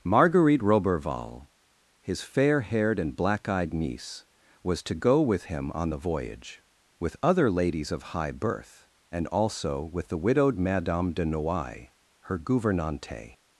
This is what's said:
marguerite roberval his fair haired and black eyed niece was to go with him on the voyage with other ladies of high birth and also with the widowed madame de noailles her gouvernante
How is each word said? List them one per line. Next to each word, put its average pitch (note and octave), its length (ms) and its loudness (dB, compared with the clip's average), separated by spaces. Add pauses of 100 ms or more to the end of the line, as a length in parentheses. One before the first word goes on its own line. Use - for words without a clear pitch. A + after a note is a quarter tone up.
marguerite D3 600 6
roberval D2 840 2 (540)
his - 220 -6
fair C#3+ 380 2
haired G#2+ 360 2
and D#2+ 180 -2
black G2+ 320 0
eyed F2+ 240 0
niece D2+ 540 -6 (380)
was F2+ 180 0
to - 140 -6
go B2 260 4
with A2 240 2
him D2 300 -6
on E2 180 -2
the D2+ 80 -4
voyage C#2 640 -8 (380)
with E2+ 240 -4
other D#3+ 260 4
ladies F2 420 0
of D2+ 200 -8
high D#2 200 -4
birth - 560 -8 (220)
and E2 180 -4
also E2+ 540 -2
with E2 280 -6
the F2+ 80 -4
widowed C3 400 2
madame F2+ 560 0
de E2+ 100 -2
noailles D#2 680 -4 (300)
her F#2+ 160 -6
gouvernante D#2+ 1000 -2 (220)